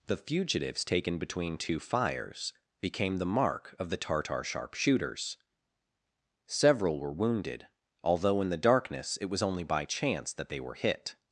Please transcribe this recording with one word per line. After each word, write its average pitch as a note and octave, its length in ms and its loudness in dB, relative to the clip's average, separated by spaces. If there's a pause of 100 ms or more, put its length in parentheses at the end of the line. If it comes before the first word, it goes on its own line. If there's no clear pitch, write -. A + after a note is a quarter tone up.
The G2 100 2
fugitives, C#3 640 -2
taken F2 340 2
between E2 400 -4
two D#2+ 220 0
fires, A2+ 720 -2 (260)
became F#2+ 380 0
the F2+ 80 0
mark G2 520 0
of F2+ 120 -4
the F2 80 -2
Tartar D#2 460 -2
sharpshooters. - 920 0 (1080)
Several G#2 520 4
were C#2+ 140 -4
wounded, E2+ 560 -2 (340)
although F#2+ 400 4
in F#2+ 80 2
the E2+ 80 0
darkness A2+ 600 2
it G2+ 60 -4
was F#2+ 160 -2
only F#2 220 0
by D2+ 200 0
chance D#2 500 -2
that - 180 -8
they C#2+ 100 -6
were B1+ 160 -10
hit. - 400 -2 (160)